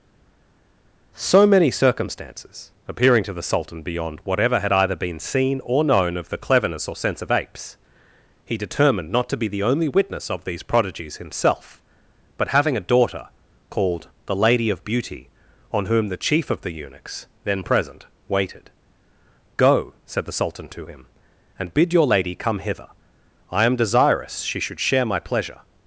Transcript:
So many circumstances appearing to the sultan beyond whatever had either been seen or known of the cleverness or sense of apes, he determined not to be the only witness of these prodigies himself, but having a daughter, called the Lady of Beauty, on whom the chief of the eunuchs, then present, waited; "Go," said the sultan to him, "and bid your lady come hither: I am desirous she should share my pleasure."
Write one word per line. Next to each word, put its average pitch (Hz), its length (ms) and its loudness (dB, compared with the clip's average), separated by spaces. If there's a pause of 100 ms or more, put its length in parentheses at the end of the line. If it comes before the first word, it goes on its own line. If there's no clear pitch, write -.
(1160)
So - 300 6
many 190 240 6
circumstances - 1000 -2 (180)
appearing 117 340 4
to 95 100 -6
the 85 100 -8
sultan 82 380 -4
beyond 82 440 -4
whatever 107 340 0
had 98 140 0
either 95 220 4
been 85 240 -6
seen 131 440 -2
or 139 220 0
known 92 320 2
of 85 100 -6
the 87 100 -6
cleverness 104 520 0
or 80 80 -10
sense 101 240 -4
of 104 100 -6
apes, - 460 -4 (680)
he 117 140 -6
determined 101 540 0
not 120 180 0
to 131 80 -4
be 110 100 -2
the 98 140 -4
only 143 260 2
witness 135 440 -2
of 92 120 -6
these 87 200 -8
prodigies 92 540 -2
himself, - 680 -4 (540)
but - 120 -2
having 143 260 2
a 98 120 -4
daughter, 120 400 2 (420)
called 90 400 -2 (160)
the 98 100 -2
Lady 113 340 2
of - 140 -2
Beauty, 104 460 -6 (420)
on 104 140 0
whom 107 240 2
the 92 80 -4
chief - 320 -2
of 101 140 -2
the 87 100 -6
eunuchs, 71 540 -14 (180)
then 98 180 -2
present, 90 440 -2 (200)
waited; 98 440 -2 (880)
"Go," 127 360 4 (140)
said - 180 -4
the - 80 -10
sultan 82 360 -4
to 82 180 -12
him, 71 220 -18 (500)
"and 90 160 -6
bid 165 180 2
your 165 140 4
lady 92 280 2
come 110 220 -2
hither: 98 300 -6 (640)
I 101 140 2
am 123 120 2
desirous 117 640 2
she - 180 -6
should - 200 -6
share 131 260 0
my 101 140 -2
pleasure." - 420 -4 (260)